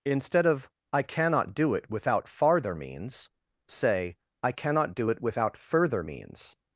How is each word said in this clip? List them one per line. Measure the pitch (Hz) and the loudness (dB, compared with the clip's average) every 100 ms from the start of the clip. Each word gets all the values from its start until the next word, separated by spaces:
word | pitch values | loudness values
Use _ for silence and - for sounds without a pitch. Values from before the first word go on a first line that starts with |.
| 143 | 0
Instead | 139 - 175 170 | 0 2 2 4
of | 139 - _ _ | 2 -4 _ _
"I | 143 | -2
cannot | 135 - 165 147 - | 0 0 2 2 0
do | 101 156 | 0 0
it | 95 - | 0 -2
without | 107 139 107 - | -4 0 0 -2
farther | - 147 170 107 | 0 4 4 0
means," | 82 67 67 110 - - _ _ _ - | -6 -8 -10 -10 -12 -18 _ _ _ -14
say | - 123 95 90 85 _ _ | 0 2 2 -2 -10 _ _
"I | 127 | -4
cannot | 127 151 151 147 | -2 0 0 0
do | 92 110 | -2 -2
it | 113 | 0
without | 117 110 110 - | -2 0 -2 -4
further | - 165 175 110 | -2 0 2 0
means." | 80 67 50 - - - _ | -4 -10 -14 -18 -20 -20 _